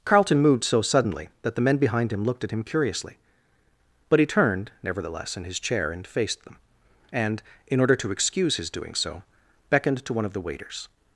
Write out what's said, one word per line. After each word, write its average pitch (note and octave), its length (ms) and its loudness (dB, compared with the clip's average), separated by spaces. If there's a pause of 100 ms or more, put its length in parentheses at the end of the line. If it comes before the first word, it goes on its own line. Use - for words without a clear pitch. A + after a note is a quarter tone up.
Carlton G3 360 4
moved C#3+ 240 4
so A#2 180 2
suddenly G#2 480 0 (140)
that A2+ 120 -4
the - 60 -2
men C3+ 160 4
behind A#2 340 0
him G#2 120 -2
looked A#2+ 200 -2
at - 80 -6
him A2 120 -4
curiously; - 540 -4 (920)
but D#3 100 6
he D3+ 60 6
turned, G#2+ 460 2 (100)
nevertheless, E2 560 -6
in F#2 60 -10
his F2+ 160 -8
chair F2 320 -2
and F2 160 -10
faced - 360 -4
them, - 140 -20 (540)
and A2 320 -2 (240)
in C3 120 0
order B2+ 160 6
to A2 160 -6
excuse - 440 -2
his E2 140 -8
doing D#2+ 260 -10
so E2 280 -6 (460)
beckoned C#3 340 0
to - 80 -8
one A2+ 140 0
of F#2 80 -6
the G2 80 -6
waiters. - 480 -10 (260)